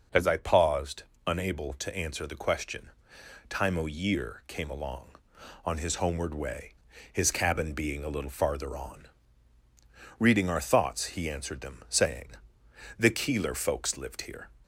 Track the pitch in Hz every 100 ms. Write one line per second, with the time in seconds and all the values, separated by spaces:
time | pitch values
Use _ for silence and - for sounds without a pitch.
0 | _ 92 87 82 - 95 80 71 71 -
1 | - _ - 85 92 85 73 - - 98
2 | 80 - 73 - - 82 - - - -
3 | _ - - - - - 98 87 80 76
4 | 98 82 58 - - - 73 69 71 64
5 | - - _ - - - - 80 80 -
6 | 90 85 87 76 71 - - - _ -
7 | - - 85 - 87 82 78 71 76 71
8 | 76 73 69 - 73 71 69 67 - -
9 | - _ _ _ _ _ _ _ _ -
10 | - - 113 104 90 82 - 127 71 -
11 | - - 80 71 - 69 67 62 - -
12 | 78 62 - - - _ - - - -
13 | 113 117 - 120 76 64 - 69 - 69
14 | 65 - - - - -